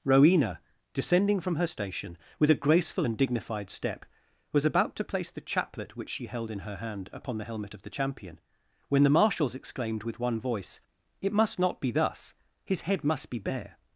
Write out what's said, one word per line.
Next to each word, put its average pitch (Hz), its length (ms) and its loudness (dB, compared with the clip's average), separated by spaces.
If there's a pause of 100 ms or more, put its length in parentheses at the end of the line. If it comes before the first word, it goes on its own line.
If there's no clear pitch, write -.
Rowena, 139 560 6 (340)
descending 196 460 2
from 170 160 -2
her 165 120 0
station 95 520 -8 (200)
with 147 120 4
a 151 120 4
graceful 160 440 2
and 113 140 0
dignified 117 540 -2
step, - 340 -6 (480)
was 143 120 2
about 185 320 2
to 196 80 -4
place - 260 -6
the - 100 -10
chaplet - 560 -6
which 117 140 -8
she 123 160 -8
held 113 240 -6
in 101 100 -6
her 98 160 -8
hand 101 360 -8
upon 120 260 -6
the 110 60 -6
helmet 107 300 -8
of 98 80 -18
the 101 80 -10
champion, 135 480 -6 (500)
when 143 140 4
the 139 80 8
marshals 165 440 4
exclaimed 113 480 -6
with 113 180 -6
one 120 180 0
voice, 110 420 -4 (400)
"It 196 120 -2
must 214 260 2
not 180 220 0
be 127 100 0
thus, - 440 -2 (300)
his - 180 -2
head 196 220 -2
must 151 260 0
be 120 80 -4
bare." 123 400 -6 (160)